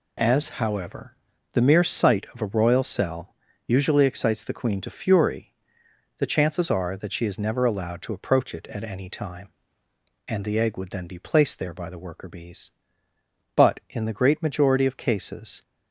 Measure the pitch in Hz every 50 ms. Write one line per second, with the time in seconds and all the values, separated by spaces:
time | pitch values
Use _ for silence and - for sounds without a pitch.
0 | _ _ _ - 113 113 127 147 147 - - - 120 110 107 98 90 87 - -
1 | - - _ _ _ _ _ _ _ _ _ - 120 135 151 170 175 - - -
2 | - 147 117 98 - - - - 113 98 104 110 110 117 123 131 127 - - -
3 | 98 85 85 85 87 _ _ _ _ _ _ _ _ - 117 135 139 - 143 147
4 | 139 135 - - - 113 110 - - - - - - 120 101 95 - - - -
5 | - 185 190 180 135 85 65 - - _ _ _ _ _ _ _ _ _ _ _
6 | _ _ _ _ 139 - - - 147 156 - - 170 - 113 95 90 90 95 95
7 | - 101 - - 120 107 95 - 104 107 113 127 127 120 104 98 87 87 87 85
8 | - - 104 - - - 131 131 - - - - - - - 104 107 107 98 92
9 | 95 92 - - 101 90 90 90 98 - _ _ _ _ _ _ _ _ _ _
10 | _ _ _ _ _ - 113 101 98 104 104 110 117 113 107 95 95 92 - 95
11 | 90 85 90 85 - - - 156 147 - - - 95 90 87 95 87 85 90 85
12 | 90 87 80 - - 87 87 85 85 87 87 - - - _ _ _ _ _ _
13 | _ _ _ _ _ _ _ _ _ _ _ - 139 110 - - _ _ - 120
14 | 110 110 104 - 123 135 151 - - 151 - - 147 135 131 131 135 135 - -
15 | - - 110 98 - - - - 110 - - - _ _ _ _ _ _